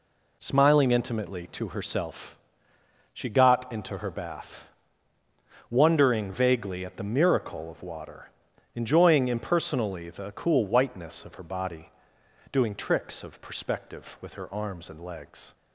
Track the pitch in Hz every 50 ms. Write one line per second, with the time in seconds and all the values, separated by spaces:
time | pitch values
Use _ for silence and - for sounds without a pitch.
0 | _ _ _ _ _ _ _ _ - - - 139 139 143 151 147 139 123 120 120
1 | 120 - 120 110 101 - 95 90 85 - - - 113 95 - 107 95 - - 101
2 | 85 82 - - - - - _ _ _ _ _ _ _ _ _ _ _ _ _
3 | _ _ _ - - 117 104 131 127 127 123 - - - 120 110 98 - 107 92
4 | 104 98 82 95 87 85 80 76 - - - - - - _ _ _ _ _ _
5 | _ _ _ _ _ _ _ _ _ _ - - - _ 117 123 147 165 165 147
6 | 143 127 120 110 104 95 90 - 127 127 127 120 104 101 92 92 92 90 - -
7 | 104 101 113 135 170 185 143 104 - - - 80 80 82 80 - - 90 82 80
8 | 76 76 76 - - - _ _ _ _ _ _ _ _ _ 117 117 107 143 165
9 | 180 175 160 143 127 123 123 117 - - 175 170 - - - 127 113 101 95 87
10 | 85 85 - - 98 101 - - - 170 165 131 107 95 104 123 139 127 - 90
11 | 85 - - - - 87 - - 87 80 92 92 92 90 85 78 78 - _ _
12 | _ _ _ _ _ _ _ _ _ - - 135 123 110 104 - - - 175 -
13 | - - - - - 82 - - - - - - - - 110 - - _ - 78
14 | - - - _ - 90 - - 92 - 95 104 107 104 95 87 85 - 82 78
15 | 85 90 87 78 73 _ - - - - _ _ _ _